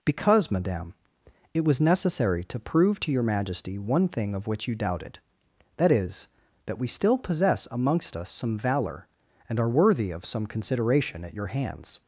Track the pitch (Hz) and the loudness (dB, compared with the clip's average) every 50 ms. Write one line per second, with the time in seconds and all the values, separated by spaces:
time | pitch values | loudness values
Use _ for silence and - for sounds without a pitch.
0 | _ 151 143 - - 208 214 220 180 - 104 92 92 98 90 82 87 87 - _ | _ -2 -2 2 4 4 4 4 4 2 0 -2 0 -2 -4 -4 -8 -10 -14 _
1 | _ _ _ _ _ - _ _ _ _ _ 160 160 160 139 127 151 160 180 175 | _ _ _ _ _ -20 _ _ _ _ _ 0 2 2 4 4 6 4 4 4
2 | - 185 - - 123 101 90 85 90 _ - 117 - - - 160 180 202 208 - | 4 0 2 2 2 2 2 0 -2 _ -10 -10 -8 0 4 4 4 4 2 -2
3 | - 160 139 127 117 113 107 101 101 95 90 - - 92 98 101 101 107 127 170 | -2 -2 0 0 2 2 2 0 0 -2 -4 -6 -6 -8 -8 -6 -2 0 2 2
4 | 190 175 - 117 107 101 101 98 98 113 107 101 - - 117 107 107 92 90 87 | 2 0 0 -2 -2 -2 -4 -4 -4 -4 -4 -4 -4 -6 -4 -2 -2 -2 -2 -4
5 | - - - - _ _ _ _ _ _ _ _ _ _ _ - 165 180 147 107 | -6 -12 -16 -18 _ _ _ _ _ _ _ _ _ _ _ 2 4 4 4 4
6 | 92 90 - - - _ _ _ _ _ _ _ _ - 98 104 127 123 - - | 2 -2 -6 -10 -12 _ _ _ _ _ _ _ _ -10 -6 -4 -4 -4 -2 0
7 | - 208 254 262 - - 170 151 185 190 123 95 104 - - 120 127 135 160 175 | 2 2 2 2 0 -4 0 2 2 2 2 2 0 -2 -2 -2 0 0 0 0
8 | - - - 87 90 - - - - 117 110 107 - 127 135 143 113 80 71 - | -2 -4 -8 -8 -6 -4 -4 -2 -2 -2 -4 -2 -2 0 0 0 -2 -4 -6 -10
9 | - _ _ _ _ _ _ _ _ - 117 117 117 117 117 139 185 220 190 123 | -14 _ _ _ _ _ _ _ _ -4 -2 0 0 2 4 4 4 4 4 2
10 | 107 92 82 85 - - - 110 107 104 - 113 107 - 131 120 113 117 131 147 | 0 -4 -4 -6 -6 -6 -4 -4 -4 -4 -4 -4 -2 -2 -2 0 2 2 2 2
11 | 135 - - - 87 85 82 104 101 98 113 139 131 92 - 78 - - - - | 0 -2 -8 -10 -12 -10 -8 -8 -8 -4 -4 -4 -4 -6 -8 -10 -8 -8 -8 -8
12 | _ | _